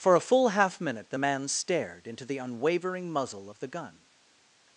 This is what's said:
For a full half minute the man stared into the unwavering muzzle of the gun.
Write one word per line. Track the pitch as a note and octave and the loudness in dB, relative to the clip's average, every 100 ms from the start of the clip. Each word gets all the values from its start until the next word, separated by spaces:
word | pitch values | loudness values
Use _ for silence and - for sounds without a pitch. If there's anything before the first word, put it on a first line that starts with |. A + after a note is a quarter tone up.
For | F#3+ | 8
a | E3+ | 6
full | - B3+ B3+ | 6 4 6
half | G3 F#3+ - | 4 2 2
minute | E3 A2+ G2+ | -6 -6 -6
the | C#3 | -2
man | C#3 C#3 C#3 | 0 0 -4
stared | - - F3 G2 F2 A2+ | -4 0 -2 -2 -10 -14
into | A2+ | -14
the | B2+ C#3 | -8 -6
unwavering | B2+ A#2 D3 F3+ F#3 F#3 F3+ | -6 -2 0 0 -2 -6 -4
muzzle | D3+ B2+ G2+ G2 | -4 -4 -8 -14
of | G#2 | -12
the | C3+ | -10
gun. | E3+ B2+ D#2+ _ _ _ _ _ _ _ | -10 -12 -18 _ _ _ _ _ _ _